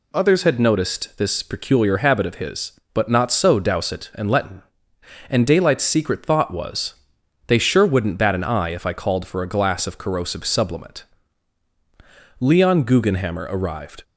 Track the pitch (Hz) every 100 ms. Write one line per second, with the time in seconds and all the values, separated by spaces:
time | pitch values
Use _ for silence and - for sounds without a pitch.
0 | _ 156 190 185 175 120 117 101 92 -
1 | - - 101 - - - - 131 107 98
2 | 143 117 90 - 76 - - _ _ -
3 | 110 120 123 - 196 117 87 87 - 85
4 | - - 104 131 - 92 _ _ _ _
5 | - - - 123 120 165 170 135 - 160
6 | 156 101 - 156 - 85 76 - - _
7 | _ _ _ _ - 117 - 185 202 131
8 | 107 92 107 92 87 113 85 85 92 90
9 | 107 92 90 92 90 101 98 90 - -
10 | - 90 87 87 - - 98 82 - -
11 | - _ _ _ _ _ _ _ _ _
12 | - - - - 127 175 185 180 117 127
13 | 107 92 92 85 82 95 92 78 73 -
14 | _